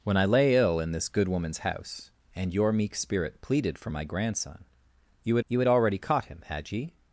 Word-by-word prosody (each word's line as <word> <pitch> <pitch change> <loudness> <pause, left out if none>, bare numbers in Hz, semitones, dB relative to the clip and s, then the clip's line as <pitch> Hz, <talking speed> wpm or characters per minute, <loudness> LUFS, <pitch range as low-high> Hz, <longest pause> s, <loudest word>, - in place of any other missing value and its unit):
When 100 -2 +1
I 95 - +5
lay 125 +5 +6
ill 115 -10 +5
in 80 0 -3
this 80 - -2
good 100 -2 +1
woman's 85 -4 -3
house - - -6 0.3
and 90 0 -4
your 105 +2 +3
meek 105 -2 0
spirit - - -3
pleaded - - -1
for - - -9
my 75 -1 -5
grandson, 105 +8 -4 0.6
you 115 - +1
had 120 -1 +2
you 125 - 0
had 125 0 +4
already 115 -5 +5
caught - - 0
him, - - -17
had 75 +2 -8
ye? 125 +11 -6
105 Hz, 220 wpm, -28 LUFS, 85-120 Hz, 0.6 s, lay